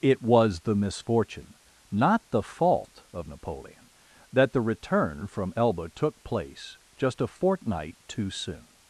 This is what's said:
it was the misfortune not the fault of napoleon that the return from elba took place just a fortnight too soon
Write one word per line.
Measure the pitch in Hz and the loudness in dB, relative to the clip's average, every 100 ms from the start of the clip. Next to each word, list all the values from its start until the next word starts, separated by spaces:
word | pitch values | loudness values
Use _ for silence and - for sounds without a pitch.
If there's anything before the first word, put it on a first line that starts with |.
it | 135 127 | 4 2
was | 113 117 113 87 | 6 6 6 2
the | - | 0
misfortune | 101 101 - - 117 104 - 58 - _ _ _ | 0 0 -4 0 0 0 -6 -18 -20 _ _ _
not | 101 123 226 _ | 0 2 2 _
the | 113 | -4
fault | - - 170 127 - - - | -4 0 2 2 -2 -20 -14
of | 90 73 | -12 -12
napoleon | 87 - 69 - - - _ _ - - | -12 -10 -10 -12 -20 -20 _ _ -20 -2
that | 123 135 | 2 4
the | 131 | 2
return | 113 110 - 196 113 73 101 | 0 -2 0 0 0 -4 -8
from | - 92 113 | -6 -4 0
elba | 120 85 82 | 0 0 -6
took | - 151 - | -4 -4 -4
place | - 113 69 - - - _ - | -6 -6 -6 -14 -18 -18 _ -2
just | 131 - | -2 0
a | 123 | -6
fortnight | - 185 190 117 87 78 - - | 0 0 0 -2 -4 -6 -12 -12
too | - 98 | -6 -6
soon | - - 78 - _ | -6 -10 -10 -16 _